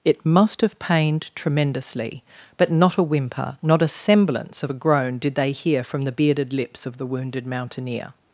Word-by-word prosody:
It 205 - +1
must 190 +7 +4
have 215 -3 +1
pained 155 -2 +1
tremendously, 135 -5 -3 0.3
but 180 -1 +3
not 175 +2 +4
a 190 - +5
whimper, 145 -4 -3
not 160 +1 +4
a - - +4
semblance 210 +2 +1
of 145 - -3
a 130 -2 -6
groan 130 -4 +2
did 140 +2 -3
they 140 -1 +1
hear 140 -1 -1
from 135 +2 -5
the 135 - -2
bearded 145 -1 +1
lips 130 0 -5
of 125 -1 -9
the 130 - -6
wounded 130 0 -6
mountaineer. 125 -1 -7
140 Hz, 185 wpm, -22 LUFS, 130-160 Hz, 0.3 s, a